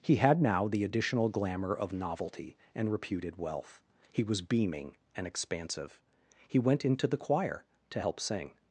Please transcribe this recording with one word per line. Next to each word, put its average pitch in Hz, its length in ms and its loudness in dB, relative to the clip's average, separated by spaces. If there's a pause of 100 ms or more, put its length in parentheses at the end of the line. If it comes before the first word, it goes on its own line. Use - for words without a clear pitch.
He 156 140 6
had 139 260 6
now 104 260 2
the 104 160 0
additional 113 460 0
glamour 95 460 -2
of 95 180 -4
novelty 87 640 -6 (160)
and 110 180 0
reputed 90 460 -4
wealth. 78 440 -8 (300)
He 120 120 0
was 101 180 0
beaming 87 540 0 (200)
and 92 120 -6
expansive. 82 720 -8 (480)
He - 100 0
went 131 280 4
into 135 200 2
the 131 120 0
choir - 480 -2 (240)
to - 100 -4
help 104 200 -2
sing. 90 320 -4 (200)